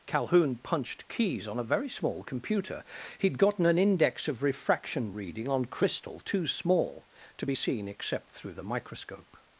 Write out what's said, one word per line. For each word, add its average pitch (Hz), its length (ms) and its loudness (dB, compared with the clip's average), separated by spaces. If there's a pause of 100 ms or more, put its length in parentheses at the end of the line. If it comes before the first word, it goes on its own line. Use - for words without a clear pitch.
Calhoun 143 520 4
punched - 500 -4
keys 131 400 0
on 110 120 -2
a 120 40 -2
very 170 260 0
small 127 340 -2
computer. - 600 -2 (360)
He'd 165 180 2
gotten 196 280 4
an 170 120 6
index 180 500 4
of 127 160 -2
refraction 135 720 0
reading 101 360 -6
on 131 180 0
crystal - 540 -2
too 180 260 -2
small 131 640 0 (300)
to - 80 -4
be 135 120 -2
seen 113 340 -2
except - 440 -6
through 95 220 -12
the 82 100 -10
microscope. 104 760 -8 (220)